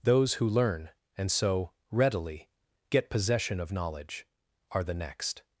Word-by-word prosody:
Those 130 +1 +6
who 115 - +1
learn, 105 -8 +2 0.3
and 95 -1 -1
so, 95 -1 +2 0.2
readily, 85 - +1 0.4
get - - +3
possession 110 -2 +1
of 85 +1 -6
knowledge, 85 -6 -6 0.5
are 95 - 0
the 90 0 -4
next. 85 0 -5
95 Hz, 140 wpm, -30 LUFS, 85-115 Hz, 0.5 s, Those